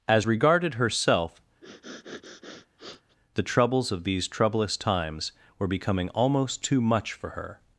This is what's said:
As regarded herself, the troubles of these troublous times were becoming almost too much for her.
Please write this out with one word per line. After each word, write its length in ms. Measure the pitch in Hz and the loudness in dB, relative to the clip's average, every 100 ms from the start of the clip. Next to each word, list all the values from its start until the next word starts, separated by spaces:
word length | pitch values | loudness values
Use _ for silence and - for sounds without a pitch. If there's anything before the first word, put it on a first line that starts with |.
| - | 4
As 200 | 110 110 | 4 4
regarded 500 | 113 147 170 170 113 | 2 4 4 0 0
herself, 640 | 120 - - 104 85 - _ _ - - - - - - - - - - _ _ - - _ _ _ | -2 2 2 2 0 -8 _ _ -20 -20 -18 -18 -16 -18 -18 -20 -20 -20 _ _ -20 -20 _ _ _
the 80 | - | -4
troubles 500 | 95 - 120 131 123 | 0 2 4 2 0
of 100 | 92 | -4
these 240 | 92 92 - | -2 -2 -2
troublous 480 | - 110 110 104 | 0 2 2 -2
times 560 | - - 92 80 78 - _ _ _ | -2 0 0 -2 -6 -10 _ _ _
were 120 | 95 | -4
becoming 400 | 95 - 95 90 | -2 -2 -2 -2
almost 560 | 110 131 139 131 - | 0 2 2 -2 -6
too 160 | - 139 | -2 0
much 320 | 113 113 - | 2 2 0
for 180 | - 87 | -12 -12
her. 300 | - 82 - _ | -10 -12 -14 _